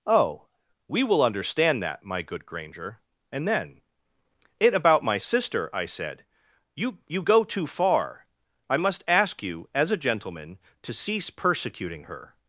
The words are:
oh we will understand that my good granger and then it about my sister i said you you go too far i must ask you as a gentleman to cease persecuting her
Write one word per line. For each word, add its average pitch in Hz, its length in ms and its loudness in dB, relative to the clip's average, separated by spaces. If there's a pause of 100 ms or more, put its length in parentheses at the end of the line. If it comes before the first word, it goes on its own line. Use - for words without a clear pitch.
oh 127 400 2 (400)
we 202 160 0
will 196 200 4
understand 120 600 2
that 78 200 -6
my 92 180 -4
good 85 240 -10
granger 85 540 -12 (320)
and 147 160 -4
then 95 340 -4 (760)
it 220 140 6
about 160 300 6
my 110 140 2
sister 104 560 -2
i 92 120 -2
said 80 380 -10 (520)
you 196 320 -6
you 180 140 -4
go 214 240 6
too 180 220 -4
far 131 600 0 (420)
i 131 80 2
must 185 320 -2
ask 185 340 2
you 87 320 -8
as 160 180 2
a 214 40 2
gentleman 95 600 -4 (240)
to 120 120 -10
cease 208 360 -4
persecuting 90 760 -4
her 67 320 -16 (120)